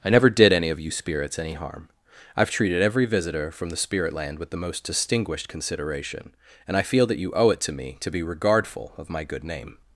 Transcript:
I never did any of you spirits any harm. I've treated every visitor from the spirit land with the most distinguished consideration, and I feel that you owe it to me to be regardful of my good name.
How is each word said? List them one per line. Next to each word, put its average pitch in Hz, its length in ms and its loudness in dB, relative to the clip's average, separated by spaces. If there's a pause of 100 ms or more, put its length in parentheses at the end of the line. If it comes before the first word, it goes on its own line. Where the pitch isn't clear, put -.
I 95 60 -2
never 123 200 8
did 107 220 10
any 85 180 2
of 76 100 -4
you 80 100 -8
spirits 73 480 -6
any 80 160 -6
harm. 78 360 -12 (460)
I've 107 140 2
treated 90 320 0
every 113 240 2
visitor 82 460 -2
from 87 180 -8
the 82 80 -6
spirit 85 360 -2
land 76 260 -6
with - 100 -10
the - 80 -8
most 87 260 -8
distinguished - 640 -2
consideration, 76 840 -8 (360)
and 92 80 -4
I 98 60 4
feel 127 260 4
that 110 120 -2
you 90 160 -4
owe 110 160 6
it - 100 0
to - 100 -2
me 65 280 -10
to - 120 -6
be 85 120 -4
regardful 95 760 0
of 80 120 -14
my 78 140 -4
good 69 200 -8
name. 78 340 -10 (180)